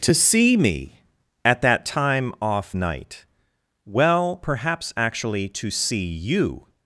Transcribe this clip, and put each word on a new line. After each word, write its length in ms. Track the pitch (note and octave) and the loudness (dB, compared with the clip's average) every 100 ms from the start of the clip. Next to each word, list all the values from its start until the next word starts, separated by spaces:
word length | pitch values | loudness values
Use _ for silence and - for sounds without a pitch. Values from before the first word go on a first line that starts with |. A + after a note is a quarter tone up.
"To 120 | - | 4
see 440 | E3+ - A3+ A#3+ A#3+ | 4 4 6 4 4
me! 460 | B2 C#2+ C2+ _ _ _ _ _ | 2 0 -8 _ _ _ _ _
At 160 | A#2+ B2 | 0 4
that 240 | C3 A#2 | 4 2
time 480 | - D#3 C#3+ C3+ B2 - | 0 -4 -2 -2 -4 -6
off 340 | G#2+ G2+ - | -4 -4 -4
night?" 520 | F#2+ F2+ C#2+ - - _ _ _ _ _ _ | -4 -4 -6 -12 -20 _ _ _ _ _ _
"Well, 520 | - G#2 D#3+ F3 F3 F3 | -6 0 2 2 -2 -6
perhaps 560 | - C#3 D3 E3 - | -6 -4 -4 -6 -8
actually 540 | - A2+ - A2+ G#2 G2 | -4 -4 -2 -4 -4 -6
to 240 | - G#2+ | -6 -6
see 340 | - - A2+ | -4 -4 -4
you." 640 | F2+ E2 F#2+ G3 A#2 B1 _ _ | -4 -6 -2 0 -2 -4 _ _